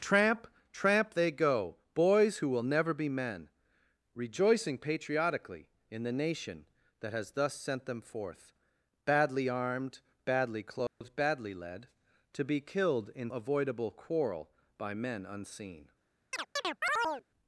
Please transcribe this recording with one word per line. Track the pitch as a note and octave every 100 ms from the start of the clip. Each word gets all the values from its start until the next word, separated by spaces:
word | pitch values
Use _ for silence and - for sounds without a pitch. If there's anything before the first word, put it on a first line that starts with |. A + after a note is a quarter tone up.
Tramp, | - G3+ G#3+ A3+ - _ _
tramp, | - F#3+ G#3 G#3+
they | E3+ E3+
go, | C#3 D#3 B2 F2+ - _
boys | - F3 G#3 G#3+ G3+
who | D3
will | B2
never | A#2+ D3 E3
be | D3+ D3+
men, | C3 B2+ F#2 D#2 _ _ _ _ _ _
rejoicing | - A#2+ A2 G3 A3+ F3 B2+
patriotically | D3 D#3 - D3+ E3+ D3 - E2+ - _ _
in | A2+
the | A#2+
nation | B2 D#3 D#3 - D#2+ D#2 _ _ _
that | A2
has | A2+ G2+
thus | - C#3+
sent | - - C3+
them | - A#2+
forth, | - A#2 G2 D#2+ - _ _ _ _ _
badly | - D3 D3+ C3 B2+
armed, | B2+ B2+ B2+ C3 - _ _
badly | - C3 B2+ A2
clothed, | G2+ - A#2+ _ A2+
badly | - D3 D3 G#2+
led, | F#2 F2 F#2 C3 _ _ _ _
to | -
be | C3+ D3
killed | C3+ G3 F#3 B2+ G#2
in | C3+ A#2
avoidable | B2 A2 C#3+ C3+ A#2 A2
quarrel | - - E3 B2+ E2+ D2+ _ _ -
by | G#2+
men | G#2 B2+ A2
unseen. | F#2+ G2+ G2 - G2+ D#2+ C#2+ _ _ _ _ - - C#5+ G4 - D#5+ D5 A4+ C#4 _ _